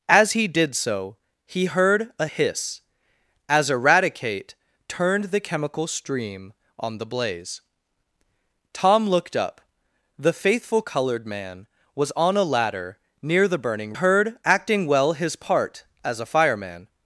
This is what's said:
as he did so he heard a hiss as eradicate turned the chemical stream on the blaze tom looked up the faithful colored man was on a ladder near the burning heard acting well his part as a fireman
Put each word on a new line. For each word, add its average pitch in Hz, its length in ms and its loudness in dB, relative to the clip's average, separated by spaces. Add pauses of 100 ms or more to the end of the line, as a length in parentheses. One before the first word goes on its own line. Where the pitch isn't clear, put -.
as 208 260 6
he 220 140 0
did 156 280 0
so 101 420 -4 (280)
he 185 200 -2
heard 190 520 2
a 156 100 -2
hiss - 560 -4 (680)
as 147 220 2
eradicate 135 840 2 (320)
turned 196 380 -2
the 196 160 -2
chemical 156 460 -4
stream 101 640 -6 (260)
on 113 200 -6
the 110 80 -8
blaze 107 540 -6 (1080)
tom 208 380 2
looked 175 260 0
up 104 260 -4 (580)
the 156 140 2
faithful 220 500 0
colored 127 420 -2
man 98 400 -10 (300)
was 139 200 -2
on 180 220 2
a 202 60 2
ladder 107 560 -2 (240)
near 180 240 2
the 175 120 0
burning 107 360 -4
heard 190 540 0
acting 196 400 2
well 143 260 4
his 160 240 -4
part - 480 -2 (200)
as 117 160 -4
a 117 60 -6
fireman 101 640 0 (180)